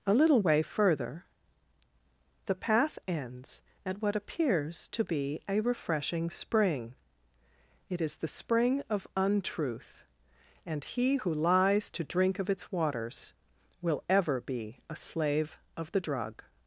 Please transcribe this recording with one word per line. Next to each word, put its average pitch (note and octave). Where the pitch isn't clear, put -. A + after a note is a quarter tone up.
A G3+
little C#4+
way D#3
further E3+
the F#3+
path A3
ends C3
at F#3+
what G#3
appears F#3
to -
be C#3+
a G3+
refreshing E3+
spring; D#3
it F3+
is D#3
the -
Spring A#3+
of G3+
Untruth, F#3
and D3+
he B3+
who F#3+
lies F#3
to E3
drink F#3
of F#3+
its G3
waters C3+
will E3
ever E3+
be A#2
a D3+
slave D3+
of D#3+
the F#3+
drug. A#2+